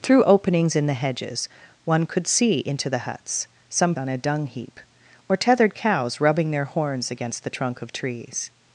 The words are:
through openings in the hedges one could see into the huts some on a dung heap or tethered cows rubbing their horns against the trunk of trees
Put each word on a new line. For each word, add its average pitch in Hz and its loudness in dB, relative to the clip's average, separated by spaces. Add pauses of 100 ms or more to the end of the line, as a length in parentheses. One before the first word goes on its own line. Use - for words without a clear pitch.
through 262 6
openings 175 4
in 147 2
the 143 0
hedges 127 -6 (380)
one 165 2
could 170 -4
see 208 2
into 143 -4
the 123 -4
huts - -8 (220)
some 175 0
on 135 -4
a 131 -2
dung 147 -2
heap - -12 (500)
or 190 2
tethered 240 4
cows 147 -2
rubbing 156 2
their 143 -2
horns 139 -4
against 120 -8
the 135 -4
trunk 123 -6
of 117 -10
trees - -8 (240)